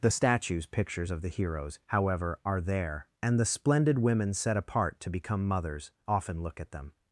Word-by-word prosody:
The 115 - +6
statues 115 - +3
pictures 90 -2 -3
of 85 -3 -4
the 95 - -4
heroes, 80 -4 -4
however, 95 -4 +1
are 95 -2 0
there, 85 -6 -3
and 120 +1 +3
the 115 - +4
splendid 145 +3 +4
women 115 -4 +3
set 105 +3 +1
apart 100 -3 -1
to - - -8
become 100 +2 -2
mothers 80 -6 -3 0.2
often 95 -5 -1
look 85 -1 -8
at - - -10
them. 70 -1 -13
95 Hz, 185 wpm, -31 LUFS, 85-110 Hz, 0.2 s, The